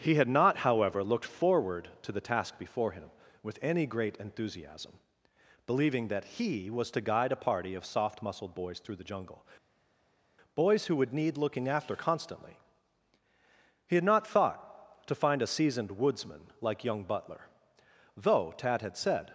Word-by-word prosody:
He 160 0 +4
had 140 -4 +6
not, 135 +4 +7
however, 110 -6 +3
looked 115 +4 0
forward 95 - +1
to - - -8
the - - -6
task - - -1
before - - -3
him - - -17 0.3
with 105 0 -9
any 165 +2 +1
great 115 -5 -2
enthusiasm, 95 -7 -9 0.7
believing 130 -2 +2
that 100 - -6
he 170 - -3
was 120 0 -3
to 115 -1 -2
guide 125 +4 +3
a 135 - -3
party 95 +1 -1
of 90 -2 -9
soft 105 +2 -2
muscled 100 -3 -8
boys 90 -1 -7
through 95 +3 -11
the 95 +2 -14
jungle, 95 -3 -11 1.1
boys 200 +7 +4
who 170 - +1
would 130 -3 +1
need 155 +1 0
looking 140 -3 -1
after 150 +2 -1
constantly. 165 -1 -3 1.3
He 175 - +3
had 175 - +4
not 215 +2 +5
thought - - 0
to - - -1
find 145 -4 +3
a - - +1
seasoned 125 -10 +1
woodsman 135 +7 -2
like 110 -1 -3
young 105 -4 -2
Butler. - - -6 0.7
Though 80 - +3
Tad 120 -3 0
had 100 -4 -8
said - - 0
120 Hz, 165 wpm, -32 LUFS, 100-150 Hz, 1.3 s, not